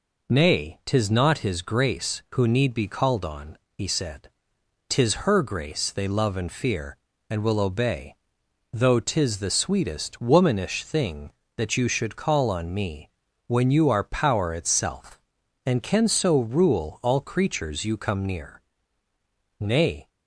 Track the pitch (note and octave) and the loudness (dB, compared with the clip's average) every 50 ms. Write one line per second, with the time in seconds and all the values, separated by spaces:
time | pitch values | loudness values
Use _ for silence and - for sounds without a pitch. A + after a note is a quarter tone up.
0 | _ _ _ _ _ - A#2 C3+ E3 F3+ D3 E2 D2 E2 - _ _ - - C3 | _ _ _ _ _ 0 2 4 6 4 4 2 -2 -8 -12 _ _ 0 2 2
1 | A2 G2 A2 A#2 C3 D#3 D3+ - - G#2 F2+ E2+ F2+ - G#2+ A#2+ C3+ C3 F2 - | 2 4 2 4 4 4 2 2 -2 -4 -4 -4 -6 -4 -2 0 0 0 -2 -4
2 | - - - - _ _ - - B2 A2+ A#2 C3 C#3 C3 A2+ A#2+ G#2 F#2+ - - | -6 -8 -8 -8 _ _ 0 0 2 4 4 2 2 2 0 -2 -4 -4 -2 0
3 | C3+ C3+ B2+ G#2 F2 D#2+ D2+ D2 D2+ D#2 - _ _ _ _ - G2+ F2+ - - | 0 0 0 0 -4 -6 -8 -10 -12 -14 -16 _ _ _ _ -8 -6 -4 -4 -4
4 | F#2+ D#2+ D2+ - - - _ _ _ _ _ _ _ _ _ _ _ _ - - | -6 -8 -10 -14 -20 -20 _ _ _ _ _ _ _ _ _ _ _ _ 0 2
5 | B2+ A2 - - - F#3+ G#3 G3 C#3+ - G2+ E2+ D2 D2+ D2+ - - - - G2+ | 2 2 0 -2 0 2 2 2 2 0 -4 -6 -6 -6 -6 -6 -6 -6 -4 -4
6 | G2 G2 G2 G#2+ A2 G#2+ F#2 F#2+ F2+ E2+ - - - C3 G#2 E2 C#2+ C#2+ - _ | -2 0 0 0 0 0 0 -2 -4 -6 -6 -4 -2 -2 -2 -2 -6 -10 -14 _
7 | _ _ _ _ _ _ A2 G#2+ G#2 A2+ A2 G#2 G2+ G2 F#2 A2 A#2+ A#2+ F#2 C#2 | _ _ _ _ _ _ -4 -2 0 0 2 2 0 0 0 0 -2 -2 -2 -4
8 | C2+ - - _ _ _ _ _ _ _ _ _ _ _ - A2 B2 C3 B2 A#2 | -8 -16 -20 _ _ _ _ _ _ _ _ _ _ _ -2 2 4 4 4 4
9 | - - - E3 D3 B2 G#2 F#2+ G2+ F#2 - - - - G3 G3+ D3 F2+ D2+ D2 | 2 0 0 2 2 2 0 -2 -4 -2 -2 -2 0 0 0 0 0 -2 -4 -8
10 | - - - - A#2+ A#2 C#3 F3 F#3+ D#3+ A2+ G2 F2+ - - - - - - D#3 | -8 -10 -10 -6 2 6 6 6 8 6 4 2 -2 -4 -6 -8 -6 -4 -2 -2
11 | C3+ F#2 D#2 C#2+ C#2+ D2 _ _ _ _ _ - A2+ G#2+ - B2+ B2 A2+ - - | -2 -2 -6 -10 -14 -16 _ _ _ _ _ -6 -4 -2 0 0 0 0 0 -2
12 | A#2 G#2+ - - - D#3+ D3+ D3 C3 A2+ F#2+ E2+ E2 F2 F#2 G2+ G2+ F2 D2+ C#2+ | -4 -6 -6 -6 -2 0 2 2 2 0 0 -2 -4 -4 -4 -4 -4 -4 -6 -10
13 | - _ _ _ _ _ _ _ _ - A#2+ A#2+ B2+ B2+ C#3 D#3 D#3+ C#3+ A2+ G2+ | -18 _ _ _ _ _ _ _ _ -2 0 2 4 4 4 4 4 4 2 2
14 | G2 _ - - - D3 B2 G#2 F2+ E2 E2 E2+ - - - - A#2 F2+ - - | 0 _ -4 0 0 2 2 2 0 -2 -4 -4 -4 -2 -2 0 -2 -4 -6 -8
15 | - - - _ _ _ _ _ _ _ _ _ _ B2+ B2 B2 - - F#3 G#3+ | -18 -20 -20 _ _ _ _ _ _ _ _ _ _ -2 -2 -2 0 0 2 2
16 | A3+ G3+ - - - F#3 D#3+ C3+ A#2+ A2 A#2+ D#3 F#3+ E3+ A#2 F2 D#2 D#2 - - | 2 2 2 2 2 4 4 4 2 2 2 2 4 4 4 2 -2 -6 -10 -4
17 | - B2 B2+ C#3+ - - - F3 G3 F#3 - - E2 D#2 D2 C#2+ - G#2+ A2 G#2 | 0 0 0 0 -2 -2 -2 -2 0 0 -2 -4 -6 -6 -6 -6 -4 -4 -4 -2
18 | - - G#2 G2 G2 G2 F#2 E2 D2+ - - - _ _ _ _ _ _ _ _ | -2 -2 -2 -2 -2 -4 -4 -6 -8 -14 -20 -20 _ _ _ _ _ _ _ _
19 | _ _ _ _ _ _ _ _ _ _ _ _ G#2+ G2+ A#2 D3 E3+ B2+ D#2 D2 | _ _ _ _ _ _ _ _ _ _ _ _ -4 0 2 2 2 0 -2 -6
20 | - _ _ _ _ | -14 _ _ _ _